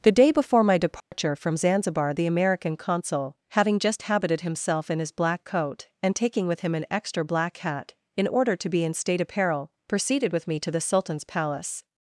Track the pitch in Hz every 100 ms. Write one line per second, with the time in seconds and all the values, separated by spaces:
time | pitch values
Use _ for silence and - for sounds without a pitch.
0 | 220 202 285 302 269 233 214 180 170 -
1 | _ - 156 143 175 160 180 196 196 156
2 | 147 147 170 170 190 185 165 156 - 175
3 | - 147 135 - _ - 208 208 208 220
4 | - 208 180 160 175 160 - 156 151 160
5 | 156 - 165 175 - 185 147 - - _
6 | 190 196 233 233 180 170 180 165 156 196
7 | - 180 160 165 170 - 170 143 - _
8 | _ - 196 247 247 185 180 170 160 160
9 | - 180 165 - 185 147 143 _ - 202
10 | - 277 220 165 175 156 - 160 - 190
11 | 190 151 - 175 156 143 165 - _ _